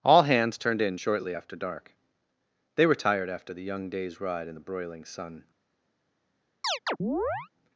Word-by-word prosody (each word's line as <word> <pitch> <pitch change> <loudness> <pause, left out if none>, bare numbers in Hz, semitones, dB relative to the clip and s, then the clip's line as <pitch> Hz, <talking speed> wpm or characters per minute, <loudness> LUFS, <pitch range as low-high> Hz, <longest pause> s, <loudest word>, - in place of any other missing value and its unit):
All 160 +6 +11
hands 115 -5 +4
turned 115 -1 +1
in 100 -4 +1
shortly 90 -1 -1
after 85 - -10
dark. - - -8 0.8
They 160 - +8
were 155 -3 +6
tired 100 -5 +1
after 90 +1 -8
the 90 +1 -12
young 95 -1 -6
day's 90 -3 -6
ride 90 -4 -4
in 80 - -12
the 80 - -14
broiling 85 -1 -8
sun. 80 -2 -12
95 Hz, 145 wpm, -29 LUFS, 85-110 Hz, 0.8 s, All